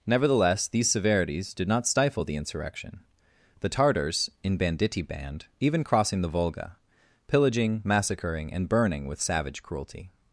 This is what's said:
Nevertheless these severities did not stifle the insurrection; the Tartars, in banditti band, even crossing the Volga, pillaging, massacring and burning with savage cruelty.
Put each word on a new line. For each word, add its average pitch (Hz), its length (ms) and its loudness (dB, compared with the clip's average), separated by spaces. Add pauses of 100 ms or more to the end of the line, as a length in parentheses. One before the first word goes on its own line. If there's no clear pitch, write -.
Nevertheless 117 600 4
these 117 220 0
severities 92 640 0
did 90 140 -2
not 117 180 0
stifle 135 380 0
the 76 120 -4
insurrection; - 640 -10 (600)
the 98 80 -2
Tartars, 95 600 2 (140)
in 95 140 0
banditti 87 440 0
band, 73 460 -10 (120)
even 147 240 0
crossing 104 380 2
the 87 80 0
Volga, 85 480 -2 (500)
pillaging, 117 580 2
massacring 90 680 0
and 90 160 -2
burning 92 380 2
with 71 140 -6
savage 80 420 -2
cruelty. 80 480 -10 (220)